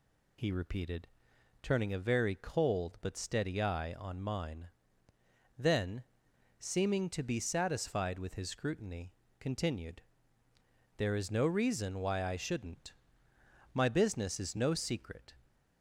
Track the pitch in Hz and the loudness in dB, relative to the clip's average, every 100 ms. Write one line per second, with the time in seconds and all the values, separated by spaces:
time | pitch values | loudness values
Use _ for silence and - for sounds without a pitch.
0 | _ _ _ _ 107 92 87 98 85 85 | _ _ _ _ -2 0 -2 -4 -2 -6
1 | - _ _ _ _ _ - 131 104 95 | -8 _ _ _ _ _ 0 2 2 0
2 | 98 123 110 95 - - 151 95 85 - | 2 4 4 0 -2 2 4 2 0 -4
3 | 190 - - 117 95 92 104 82 80 87 | -6 -6 -2 0 0 0 0 0 -2 -6
4 | 98 90 101 104 80 80 85 _ _ _ | -8 -4 -4 -2 -4 -8 -12 _ _ _
5 | _ _ _ _ _ - 143 151 90 113 | _ _ _ _ _ 0 2 2 0 -6
6 | - _ _ _ _ _ - 180 196 196 | -10 _ _ _ _ _ -2 2 2 2
7 | 185 - 127 117 - 165 185 143 - 104 | 0 -4 -2 0 0 0 0 -2 -2 0
8 | 92 92 92 - 92 - 143 156 104 85 | 0 -2 -4 -4 -6 -4 -4 -4 -8 -8
9 | 90 _ _ _ 135 127 165 113 80 90 | -10 _ _ _ -6 0 0 0 -6 -12
10 | _ _ _ _ _ _ _ _ _ - | _ _ _ _ _ _ _ _ _ -2
11 | 104 104 95 107 151 185 247 175 98 95 | 0 2 2 4 4 4 2 0 -2 0
12 | 95 95 92 92 - 175 90 82 - - | 2 2 2 -2 -2 -4 -4 -12 -18 -20
13 | _ _ _ _ - - - 131 127 135 | _ _ _ _ -20 -20 -6 2 4 6
14 | 214 - 95 - 95 107 131 165 - 120 | 4 2 -2 -2 -4 2 2 2 -2 -4
15 | - - - - _ _ _ _ | -4 -16 -16 -20 _ _ _ _